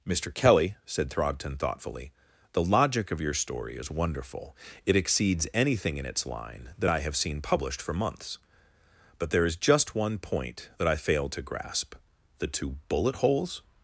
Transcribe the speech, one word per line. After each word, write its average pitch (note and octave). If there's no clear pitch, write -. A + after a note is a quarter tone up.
"Mister -
Kelly," F#2+
said -
Throgton C#2+
thoughtfully, B1+
"the F2
logic A#2
of D#2
your D2
story A#1+
is -
wonderful. D2+
It F#2+
exceeds F#2
anything A2
in C#2
its -
line A#1+
that F#2
I D#2+
have D2
seen D2+
published C#2
for D#2
months. -
But D#2+
there F2
is E2+
just -
one G#2+
point C2
that E2+
I D#2
fail D2
to C2+
grasp. -
The D#2
two C#2
bullet F#2
holes?" C#3+